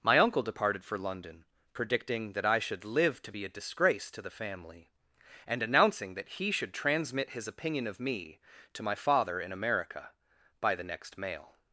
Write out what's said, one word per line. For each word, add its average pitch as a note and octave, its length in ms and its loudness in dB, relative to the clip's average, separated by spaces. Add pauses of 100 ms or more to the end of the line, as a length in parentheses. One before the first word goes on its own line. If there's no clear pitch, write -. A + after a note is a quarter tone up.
My A#2 140 8
uncle F#3+ 240 6
departed G#2 420 0
for - 140 -4
London, F2+ 480 -8 (280)
predicting A2+ 600 -2
that G2 120 -2
I G#2+ 120 6
should G2 260 -4
live C3 380 2
to - 100 -12
be G2+ 160 -8
a F#2+ 40 -8
disgrace - 640 -2
to G#2+ 100 -10
the - 160 -12
family, E2+ 500 -10 (560)
and A#2+ 160 -4
announcing A#2 540 4
that G2 140 -8
he G3 240 -4
should G#2+ 200 -4
transmit C#3+ 580 0
his A2+ 180 -8
opinion C#3 400 -4
of G2 100 -8
me G#2+ 400 -6 (360)
to - 80 -10
my G#2 120 0
father G#2 460 2
in F2+ 100 -6
America F#2+ 600 -2 (500)
by G2+ 160 2
the F2+ 80 -8
next - 340 -10
mail. F2 400 -8 (140)